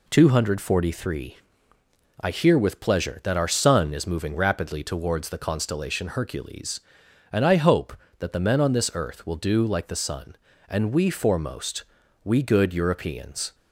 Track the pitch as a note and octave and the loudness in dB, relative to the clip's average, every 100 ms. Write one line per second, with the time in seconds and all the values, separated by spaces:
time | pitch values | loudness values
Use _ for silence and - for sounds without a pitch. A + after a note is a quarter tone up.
0 | _ - D#3 B2 G#2+ G2 - F#2 E2+ - | _ 6 8 6 2 -2 2 2 2 -4
1 | F#2+ D#2 C2 - _ _ _ _ _ _ | -6 -6 -8 -16 _ _ _ _ _ _
2 | _ - F2+ - E3+ E3 G2 - - F#2 | _ -8 -6 2 4 6 2 0 0 2
3 | D2 - G2 F2+ E2+ - C#3+ B2+ D#2 D2 | 0 -6 -4 -2 0 2 4 4 2 -4
4 | F2+ E2 D#2 D2+ F#2+ F#2+ E2 D2+ - F2 | -4 -4 -4 0 0 0 -4 -6 -6 -4
5 | E2+ E2 - E2+ - D#2 - D2+ C#2+ - | -2 -4 -6 -8 -6 -6 -6 -6 -6 -6
6 | E2+ - B2 C#2+ - - - - _ _ | -6 -6 -6 -8 -10 -12 -10 -12 _ _
7 | _ _ _ G#2 D3 F#3 D#3 A2 - - | _ _ _ 0 2 4 4 2 0 -18
8 | _ _ F2 F2 F#2+ C3+ C#3+ B2 - F2 | _ _ -6 -2 0 2 2 0 -2 -6
9 | C2 - - E2 G2 A2 A2+ F2+ - E2+ | -8 -10 -10 -4 0 2 2 -2 -4 -8
10 | - C#2+ - - _ _ _ G2+ G#2+ D3 | -6 -8 -12 -20 _ _ _ -2 0 2
11 | F#3+ - A2+ F2+ D2 A#1+ - - - _ | 0 0 0 0 -2 -8 -10 -10 -16 _
12 | _ _ G2 B2 C3+ G#2 G2 F2 F2 F2+ | _ _ 0 0 4 4 4 0 -2 -2
13 | F2 B1 C#2 - - _ _ | -6 -8 -12 -10 -10 _ _